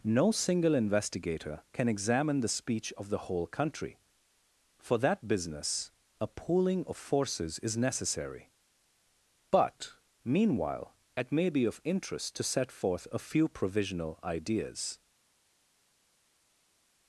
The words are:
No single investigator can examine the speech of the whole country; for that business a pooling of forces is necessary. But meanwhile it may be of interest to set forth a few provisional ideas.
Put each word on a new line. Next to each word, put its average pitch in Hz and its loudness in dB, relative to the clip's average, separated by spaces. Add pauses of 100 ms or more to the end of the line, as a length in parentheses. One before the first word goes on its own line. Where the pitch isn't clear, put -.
No 127 4
single 175 2
investigator 92 0 (120)
can 123 0
examine 117 2
the 117 0
speech - -2
of 101 -8
the 101 -2
whole 87 0
country; - -4 (800)
for - 0
that 135 2
business 85 -2 (280)
a 110 0
pooling 185 0
of - -6
forces 131 -2
is 110 -4
necessary. 78 -2 (1000)
But - 0 (260)
meanwhile 113 2 (200)
it 127 -2
may 170 2
be 139 4
of - -2
interest - -4
to - -2
set - 0
forth 90 -2
a 117 -2
few 156 0
provisional 92 -2
ideas. 82 -4 (2000)